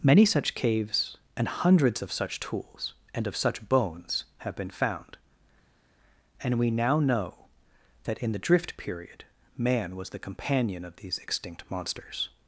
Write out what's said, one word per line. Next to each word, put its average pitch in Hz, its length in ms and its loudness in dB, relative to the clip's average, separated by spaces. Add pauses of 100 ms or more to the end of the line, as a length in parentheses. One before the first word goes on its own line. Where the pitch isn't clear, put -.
Many 160 220 10
such - 300 0
caves 110 600 0 (200)
and 123 100 0
hundreds 156 540 4
of 95 100 -8
such - 280 -4
tools, - 560 -8 (180)
and 113 140 -2
of 98 100 -4
such - 320 -2
bones 87 540 0 (140)
have - 180 -8
been 95 160 -6
found. - 460 -6 (1200)
And 123 160 0
we 120 140 2
now 120 300 2
know 117 460 0 (580)
that 113 140 -4
in 117 120 -2
the 101 80 -2
Drift 170 380 2
Period - 480 -10 (320)
man 120 400 0
was 95 140 -8
the 95 80 -10
companion 98 680 -2
of 85 100 -12
these - 240 -8
extinct - 500 -8
monsters. - 600 -6 (180)